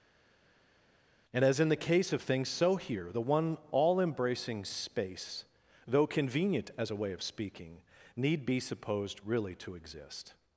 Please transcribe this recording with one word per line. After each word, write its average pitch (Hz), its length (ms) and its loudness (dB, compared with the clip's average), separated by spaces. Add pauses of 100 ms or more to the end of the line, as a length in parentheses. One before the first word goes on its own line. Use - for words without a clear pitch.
(1300)
And 127 100 4
as 135 160 6
in 160 80 6
the 156 80 6
case 165 380 2
of - 80 -2
things, 131 260 0
so 185 280 2
here: 92 360 -6
the 117 100 0
one 156 360 2 (120)
all 170 300 4
embracing 123 640 -2
space, - 800 -6 (420)
though 147 220 4
convenient 147 680 0
as 113 120 -2
a 107 60 -4
way 101 160 -2
of 87 100 -8
speaking, 87 600 -8 (340)
need 139 300 0
be 127 140 2
supposed - 640 -4
really 104 320 -2
to 92 200 -12
exist. 78 580 -16 (240)